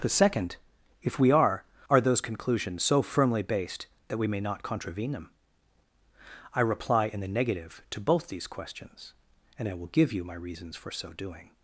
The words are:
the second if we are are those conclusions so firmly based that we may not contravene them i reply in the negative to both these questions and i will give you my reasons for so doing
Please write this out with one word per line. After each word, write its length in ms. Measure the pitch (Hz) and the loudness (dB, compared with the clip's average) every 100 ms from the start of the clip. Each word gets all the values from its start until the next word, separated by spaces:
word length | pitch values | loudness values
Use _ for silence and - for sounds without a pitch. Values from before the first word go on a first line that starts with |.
the 80 | 123 | 0
second 480 | - 196 120 90 - _ _ _ _ | 4 4 4 -4 -8 _ _ _ _
if 180 | - - | -4 4
we 120 | 127 | 6
are 320 | 151 120 95 _ _ - | 6 4 2 _ _ 4
are 120 | 135 | 4
those 200 | 123 123 | 6 2
conclusions 640 | - 110 - 117 101 90 | 0 -6 -2 0 -2 -2
so 180 | - 143 | 2 2
firmly 400 | 135 - 131 113 | 2 2 4 2
based 460 | 95 107 90 - - _ _ | 0 -2 -4 -8 -12 _ _
that 100 | 113 | -2
we 100 | 107 | 0
may 120 | 101 | 0
not 240 | 101 101 | -4 -4
contravene 480 | - 107 - 87 120 | -6 -6 -6 -6 -4
them 200 | 117 80 _ _ _ _ _ _ _ _ _ - - - | -6 -10 _ _ _ _ _ _ _ _ _ -20 -20 -6
i 80 | 131 | 0
reply 440 | 117 107 - 113 107 | 0 0 2 2 2
in 120 | 101 | -4
the 80 | 95 | -4
negative 540 | 104 123 92 85 - - | -2 -2 -2 -8 -20 -12
to 100 | - | -4
both 260 | 104 165 - | 0 0 0
these 200 | 90 - | -12 -10
questions 680 | - 90 - - - - _ _ _ _ - | -10 -12 -14 -16 -18 -20 _ _ _ _ -6
and 120 | 107 | -6
i 40 | |
will 140 | 90 87 | -4 0
give 240 | 156 156 | 4 4
you 120 | 98 | 2
my 100 | 87 | -6
reasons 420 | 85 87 82 87 | -10 -10 -10 -12
for 160 | - - | -12 -12
so 220 | - 87 | -10 -12
doing 380 | 82 95 82 - _ | -10 -10 -10 -18 _